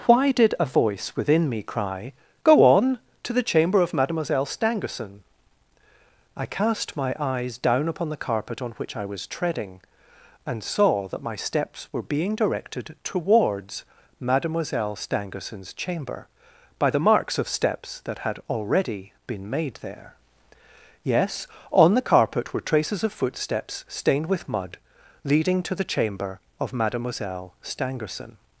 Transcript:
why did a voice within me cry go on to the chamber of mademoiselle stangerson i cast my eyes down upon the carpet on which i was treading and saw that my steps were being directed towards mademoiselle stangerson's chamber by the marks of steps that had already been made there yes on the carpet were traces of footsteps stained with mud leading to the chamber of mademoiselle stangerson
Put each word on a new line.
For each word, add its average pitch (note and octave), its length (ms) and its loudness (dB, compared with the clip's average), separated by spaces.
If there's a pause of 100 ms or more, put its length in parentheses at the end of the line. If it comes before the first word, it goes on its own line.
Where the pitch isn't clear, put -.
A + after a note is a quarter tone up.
why C4 240 6
did A3+ 280 4
a E3 60 4
voice A2+ 500 0
within D3+ 320 2
me A#2 140 -2
cry G2 520 -4 (300)
go D#4 200 8
on G#3+ 340 6 (260)
to - 100 -6
the A#3+ 100 2
chamber F3 360 4
of F3 140 2
mademoiselle C#3+ 540 0
stangerson C3+ 760 -4 (1120)
i C3+ 120 -6
cast - 500 -2
my C3+ 220 -2
eyes B2+ 400 -4
down C3 280 2
upon E3 220 -4
the D3+ 80 -6
carpet A2+ 460 -2
on A#2+ 80 -6
which - 240 -8
i G#2+ 100 -4
was G2 220 -8
treading A2 520 -6 (640)
and A#2 200 -6
saw A#2+ 460 2
that - 120 -6
my A#2+ 140 -6
steps - 560 -6
were A#2+ 100 -4
being E3+ 340 -2
directed D3 680 -4
towards D#3 800 2 (360)
mademoiselle C3 760 0
stangerson's G2 760 -6
chamber - 540 -6 (540)
by C#3+ 100 4
the C#3+ 100 2
marks G3+ 380 4
of - 100 0
steps - 580 -2
that A2 140 -8
had - 200 -4 (100)
already G#2+ 640 -2 (160)
been G2+ 200 -8
made C#3 360 -4
there G2 320 -12 (880)
yes C3+ 420 0 (240)
on F3 240 8
the B3 80 4
carpet B2 540 2
were A2+ 60 0
traces D#3 420 0
of A3 100 -2
footsteps - 760 -6
stained D3+ 380 0
with F3 240 -4
mud F#2 280 -4 (460)
leading D#3+ 380 2
to F3+ 140 -4
the F3 100 -4
chamber G2 540 -2 (200)
of - 140 -4
mademoiselle A2 880 -4
stangerson A#2+ 760 -8 (240)